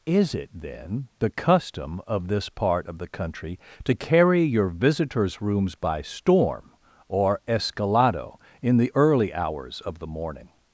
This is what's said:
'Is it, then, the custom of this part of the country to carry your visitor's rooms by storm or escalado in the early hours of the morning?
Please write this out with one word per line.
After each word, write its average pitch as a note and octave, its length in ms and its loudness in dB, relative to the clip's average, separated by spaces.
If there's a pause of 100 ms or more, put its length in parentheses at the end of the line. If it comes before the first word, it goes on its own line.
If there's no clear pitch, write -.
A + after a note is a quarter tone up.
'Is F#3 280 2
it, C#2+ 200 -8
then, D#2 540 -8 (120)
the A2 100 0
custom F2 800 -2
of F#2 200 -4
this G2+ 220 -2
part F2+ 380 -2
of E2+ 120 -12
the F2+ 80 -8
country E2+ 520 -8 (240)
to B2+ 100 0
carry F3 500 4
your A2 260 2
visitor's A#2 720 0
rooms G2+ 340 0
by D#2+ 260 -2
storm - 720 0 (360)
or G2 400 2
escalado G#2 920 0 (240)
in A#2+ 160 4
the A#2 180 4
early C#3 380 4
hours D#2 480 -4
of E2 180 -8
the E2 80 -10
morning? D#2 420 -8 (240)